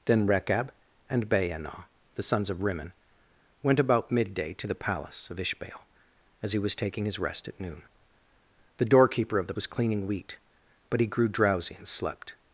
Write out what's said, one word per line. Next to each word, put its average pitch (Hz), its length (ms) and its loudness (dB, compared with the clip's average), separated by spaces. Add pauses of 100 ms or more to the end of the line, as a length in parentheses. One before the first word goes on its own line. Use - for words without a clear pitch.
Then 110 200 4
Rechab 101 460 0 (380)
and 117 200 -2
Baanah, 87 560 -2 (300)
the - 80 -4
sons 104 260 0
of 92 140 -4
Rimmon, 87 300 -2 (680)
went 139 160 4
about 127 320 2
midday 98 420 0
to - 140 -8
the 98 80 -2
palace - 540 -6
of 87 80 -8
Ishbaal, - 480 -8 (560)
as 104 120 -2
he 110 60 0
was 101 160 0
taking 104 300 -4
his 104 140 -4
rest - 280 -4
at - 120 -14
noon. 85 240 -10 (920)
The 120 80 0
doorkeeper 120 520 4
of 90 100 0
the 98 60 -8
was 101 120 -2
cleaning 107 400 -2
wheat, 98 320 -6 (500)
but 117 120 0
he 120 60 4
grew 117 220 2
drowsy 101 460 2
and - 120 -12
slept. - 480 -6 (200)